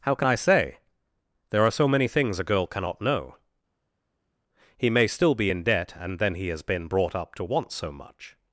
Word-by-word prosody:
"How 140 0 +1
can 130 - 0
I 130 -1 +5
say? - - +3 0.7
There 105 0 +3
are 115 - +5
so 145 +3 +2
many 135 -2 +3
things 115 - 0
a 95 - -3
girl 95 -4 +1
cannot - - -6
know. - - -2 1.4
He 120 - +1
may 115 -1 +5
still 160 +6 +3
be 105 -6 0
in 90 -2 -1
debt, - - +1
and 90 +1 -9
then 105 -4 +1
he 95 +1 -6
has 80 -3 -6
been 85 0 -3
brought 95 +3 -1
up - - -7
to - - -6
want - - -3
so 75 - -7
much. 70 -1 -18
105 Hz, 210 wpm, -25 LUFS, 90-125 Hz, 1.4 s, I